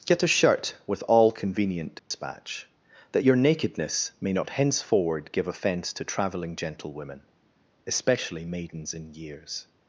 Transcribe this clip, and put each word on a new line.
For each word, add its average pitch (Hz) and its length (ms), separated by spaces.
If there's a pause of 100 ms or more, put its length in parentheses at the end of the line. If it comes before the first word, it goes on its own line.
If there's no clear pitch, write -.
Get 175 180
a 175 40
shirt - 480 (120)
with 98 200
all 113 240
convenient 95 640
dispatch, - 720 (440)
that 95 140
your 131 120
nakedness 127 880
may 95 120
not 92 180
henceforward 90 800
give 87 160
offence 87 460
to - 100
travelling 87 520
gentlewomen, 73 680 (680)
especially 92 580
maidens 85 480
in 80 200
years. 76 540 (200)